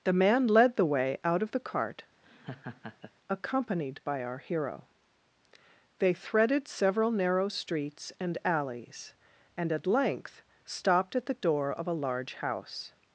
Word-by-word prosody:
The 185 - +2
man 210 +8 +5
led 230 +3 +7
the 195 - +5
way 135 -3 0
out 170 +3 +2
of 215 - -6
the 260 - -1
cart, - - -4 1.3
accompanied 195 - -3
by 140 -3 -3
our 125 +1 -7
hero. 155 -2 -5 1.1
They 185 -2 +4
threaded 225 +10 +2
several 220 +4 +1
narrow 185 -1 +2
streets 150 -7 -5
and 180 -2 -3
alleys, 135 -9 -3 0.4
and 170 -2 -1
at 155 +3 -2
length 260 +9 0 0.2
stopped 185 +4 +1
at 255 +1 -1
the 270 - -2
door 150 - 0
of 170 - -6
a 170 -2 -1
large 130 -2 -4
house. - - -6
180 Hz, 140 wpm, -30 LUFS, 145-220 Hz, 1.3 s, led